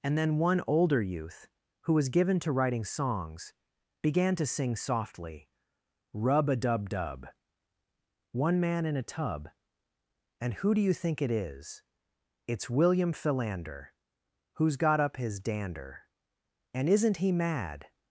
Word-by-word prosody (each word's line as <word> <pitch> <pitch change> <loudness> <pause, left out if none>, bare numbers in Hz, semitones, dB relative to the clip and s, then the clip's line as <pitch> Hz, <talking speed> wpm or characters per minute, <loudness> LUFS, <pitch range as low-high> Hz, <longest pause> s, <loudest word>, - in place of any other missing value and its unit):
And 145 +2 +1
then 155 -1 +2
one 175 +3 +3
older 155 -4 +4
youth, 85 -4 -8 0.3
who 165 - +1
was 150 -4 +3
given 180 +5 +3
to 160 - -1
writing 130 -4 +1
songs, 100 - -4 0.5
began 180 +5 +3
to 165 -3 -1
sing 130 -2 -1
softly: 90 - -5 0.6
"Rub 140 +7 +2
a 135 - +3
dub 115 -5 -1
dub! 70 - -5 1.0
One 160 +9 +2
man 170 -1 0
in 155 -2 -1
a 130 - -2
tub, 115 - -5 0.9
And 120 -2 -3
who 205 - +2
do 215 - +3
you 195 -2 +4
think 165 -3 -3
it 140 - +1
is, 85 -12 -5 0.6
It's 120 -4 -4
William 175 +6 +4
Philander, 95 - -4 0.6
Who's 155 -3 +1
got 155 +1 +4
up 145 -1 +1
his 115 -6 -4
dander, 90 - -7 0.7
And 130 +5 0
isn't 210 0 +5
he 190 +3 +1
mad! 140 - -2
130 Hz, 145 wpm, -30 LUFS, 100-160 Hz, 1.0 s, isn't